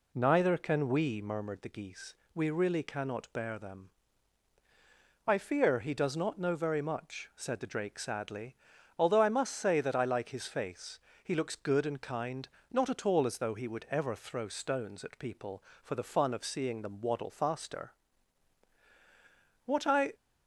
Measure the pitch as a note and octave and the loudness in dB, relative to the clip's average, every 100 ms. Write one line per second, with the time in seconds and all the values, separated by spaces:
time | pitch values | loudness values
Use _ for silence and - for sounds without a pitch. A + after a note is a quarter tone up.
0 | _ B2+ B2 E3+ F3+ E3+ - D3+ C#3 C#3 | _ 2 4 6 4 2 2 2 4 2
1 | D#3 G#2+ G#2 G#2+ G#2 G2 A2+ - G2 F#2 | 2 -2 -4 -4 -4 -8 -8 -10 -10 -12
2 | - - _ E3+ D#3 D#3 F#3 E3+ C#3+ C#3+ | -18 -20 _ -2 0 2 2 2 -2 -4
3 | C3+ B2 - A#2+ A2+ A2 G2+ F#2+ F#2+ _ | -2 -4 -4 -6 -4 -6 -8 -12 -16 _
4 | _ _ _ _ _ _ _ _ _ _ | _ _ _ _ _ _ _ _ _ _
5 | _ _ - G3 - C#4+ A3+ B2 C#3+ C#3+ | _ _ 2 2 2 4 4 4 0 0
6 | C#3+ D3+ G3 - F3 E3 D#3+ D#3 D3 D3+ | 0 2 -2 0 -2 0 0 0 -2 -4
7 | - - - - - A2+ G#2+ A#2 G#2 - | -6 -14 -14 -12 -6 -6 -4 -4 -6 -8
8 | - G#2+ G#2+ G#2 A#2+ _ _ - - - | -6 -6 -6 -8 -10 _ _ -20 -16 2
9 | E3+ G#3+ G#3+ A#3 C4 - G3+ D#3+ C#3 B2+ | 6 6 6 4 -2 0 2 4 4 2
10 | B2+ B2 A2+ B2 - C#3+ G2 F2 - - | 2 2 -2 -8 -6 -4 -6 -8 -16 -16
11 | _ - - D#3+ D#3 - - C#3 D3+ C#3+ | _ -16 -2 0 0 -4 2 2 2 -6
12 | - A#2+ A#2+ C3 - - _ A#3+ C4 B3 | -4 -4 -4 -6 -10 -18 _ 0 0 0
13 | G#3 F3 B2 - A#2 G#2+ B2 A2+ - C#3+ | 4 6 4 2 -2 -2 -6 -6 -2 -2
14 | C#3 G#2 - B2+ G#2+ - - C3+ G#2 G2+ | 0 -4 -6 -6 -6 -6 -4 -4 -4 -10
15 | - - B2+ - G2+ G2 - - - C#3 | -12 -8 -10 -8 -10 -10 -14 -20 -6 -6
16 | - F3 C3+ A#2 - - C3 A2+ G#2 G2+ | 0 2 2 0 -6 -4 -4 -4 -8 -4
17 | A#2 A#2 G#2+ - D3+ D#3+ - - - _ | -2 -2 -4 -2 -2 -2 -8 -10 -10 _
18 | _ _ _ _ _ _ _ _ _ _ | _ _ _ _ _ _ _ _ _ _
19 | _ _ - _ _ _ - C#4+ D4 C#4 | _ _ -20 _ _ _ -2 0 4 4
20 | C#4 - _ _ | 2 -4 _ _